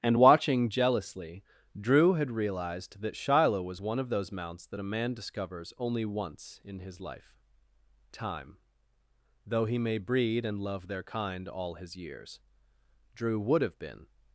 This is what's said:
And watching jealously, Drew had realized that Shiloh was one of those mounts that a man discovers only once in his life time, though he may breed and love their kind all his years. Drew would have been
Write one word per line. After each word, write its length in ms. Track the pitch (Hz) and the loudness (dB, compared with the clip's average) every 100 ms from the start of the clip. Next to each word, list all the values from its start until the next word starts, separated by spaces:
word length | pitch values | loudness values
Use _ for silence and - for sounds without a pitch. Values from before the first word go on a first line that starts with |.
And 140 | 117 117 | 4 10
watching 540 | 127 151 - 127 120 | 10 10 6 2 2
jealously, 720 | 123 123 120 - 92 82 95 _ _ _ - | 2 2 2 -2 -10 -10 -12 _ _ _ -6
Drew 360 | 104 139 170 | 4 6 6
had 180 | 170 143 | 4 0
realized 680 | 113 104 92 87 90 - 101 | 0 0 0 -4 -6 -10 -6
that 140 | 107 - | -6 -4
Shiloh 460 | - 143 151 101 | 2 4 6 2
was 200 | 90 90 | -4 -6
one 200 | 104 120 | -4 -4
of 100 | 123 | -2
those 220 | 107 95 | -2 -2
mounts 340 | 98 85 87 - | -6 -8 -10 -12
that 120 | 101 | -8
a 140 | 98 | -4
man 220 | 110 123 | -2 -2
discovers 580 | 117 - - 92 87 85 - | -4 -8 -6 -6 -8 -12 -6
only 260 | 120 120 | -4 -2
once 560 | 110 104 90 76 - - | -2 -4 -6 -10 -18 -18
in 160 | - 98 | -12 -10
his 200 | 95 87 | -10 -10
life 320 | 90 64 - _ _ _ _ _ _ _ _ | -12 -12 -18 _ _ _ _ _ _ _ _
time, 440 | - 110 82 69 82 _ _ _ _ _ _ _ _ - | -8 -6 -6 -10 -20 _ _ _ _ _ _ _ _ -2
though 200 | 113 110 | 0 2
he 120 | 120 | 0
may 200 | 117 110 | 0 -2
breed 480 | 98 127 117 113 110 | 0 2 4 2 -2
and 120 | 101 | -4
love 300 | 98 98 92 | -4 -6 -6
their 140 | 95 | -8
kind 460 | - 113 101 92 92 | -6 -4 -4 -4 -8
all 260 | 90 90 | -6 -6
his 220 | 85 90 90 | -8 -12 -10
years. 440 | 80 60 52 - _ _ _ _ _ _ _ | -10 -12 -14 -20 _ _ _ _ _ _ _
Drew 240 | - 117 110 | -4 -2 0
would 220 | 104 160 | 2 2
have 180 | 117 - | 2 -4
been 280 | 76 52 - _ _ | -14 -12 -20 _ _